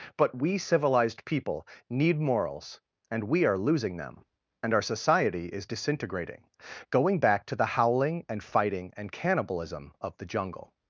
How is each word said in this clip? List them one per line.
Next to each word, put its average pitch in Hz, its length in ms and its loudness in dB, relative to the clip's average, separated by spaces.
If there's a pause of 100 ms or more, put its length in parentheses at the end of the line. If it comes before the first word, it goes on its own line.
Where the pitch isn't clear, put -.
(180)
But 143 180 2
we 160 220 0
civilized 135 680 2
people 101 420 -2 (200)
need 151 320 2
morals, 101 640 -2 (300)
and 113 140 -2
we 156 200 2
are 104 100 4
losing 107 420 0
them, 65 280 -12 (380)
and 113 100 2
our 107 80 4
society 104 720 0
is 98 160 -8
disintegrating, 98 840 -6 (420)
going 160 300 4
back 107 280 4
to 131 100 -6
the 113 180 0
howling 131 540 2
and 107 160 -6
fighting 98 520 -2
and 104 140 -8
cannibalism 87 920 -4
of 98 160 -6
the 95 80 -10
jungle. 95 480 -6 (160)